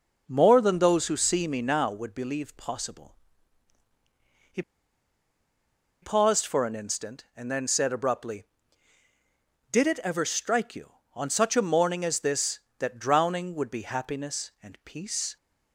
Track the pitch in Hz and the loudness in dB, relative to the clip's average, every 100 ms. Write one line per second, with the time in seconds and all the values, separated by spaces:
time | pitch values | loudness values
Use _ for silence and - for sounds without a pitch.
0 | _ _ - 131 180 247 208 180 175 170 | _ _ -4 6 8 8 6 4 4 4
1 | - 147 - 180 170 131 120 151 120 104 | 2 0 0 0 0 -2 0 0 0 -4
2 | 113 117 127 147 139 - - 127 - 92 | -10 -8 -6 -6 -8 -10 -8 -8 -10 -12
3 | - _ _ _ _ _ _ _ _ _ | -20 _ _ _ _ _ _ _ _ _
4 | _ _ _ _ _ - - _ _ _ | _ _ _ _ _ -12 -12 _ _ _
5 | _ _ _ _ _ _ _ _ _ _ | _ _ _ _ _ _ _ _ _ _
6 | - 214 214 202 - 147 117 110 104 - | -2 2 4 2 0 0 0 -4 -8 -8
7 | 107 131 _ - 123 135 131 - 135 123 | -8 -14 _ -12 -6 -4 -2 0 0 0
8 | 131 120 117 104 - _ _ _ _ _ | -2 -2 -6 -12 -14 _ _ _ _ _
9 | _ _ _ _ _ _ _ 226 294 320 | _ _ _ _ _ _ _ 0 2 -2
10 | 185 165 151 - - 233 - - 69 _ | -4 -4 -2 -4 -2 -2 -2 -12 -16 _
11 | _ - 139 - 226 247 190 160 175 175 | _ -10 -4 0 2 2 2 2 2 0
12 | 175 143 143 143 - - _ _ 127 117 | -4 -2 -2 -2 -4 -6 _ _ -8 -6
13 | 120 147 170 175 180 160 127 120 104 131 | 2 4 4 -2 -6 -6 -6 -6 -6 -6
14 | - 139 143 - - _ 104 92 - 151 | -6 -8 -8 -10 -10 _ -20 -20 -16 -14
15 | 208 - - - _ _ _ | -8 -8 -8 -12 _ _ _